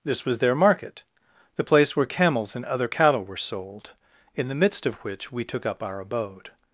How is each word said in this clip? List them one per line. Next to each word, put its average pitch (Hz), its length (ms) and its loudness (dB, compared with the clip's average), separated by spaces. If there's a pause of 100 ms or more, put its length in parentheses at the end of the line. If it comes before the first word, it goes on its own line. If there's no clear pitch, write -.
This 139 220 -4
was 120 140 -2
their 127 160 2
market, 180 480 2 (540)
the - 60 -2
place 147 320 4
where 139 100 2
camels 131 500 0
and 123 100 -8
other 127 220 -2
cattle 143 360 4
were 92 140 -12
sold; 98 560 -8 (420)
in 127 120 -4
the 135 80 -6
midst 185 300 0
of 110 100 -2
which - 360 -10
we 120 120 -4
took 120 220 -6
up 104 160 -4
our 98 180 -8
abode. 101 500 -8 (240)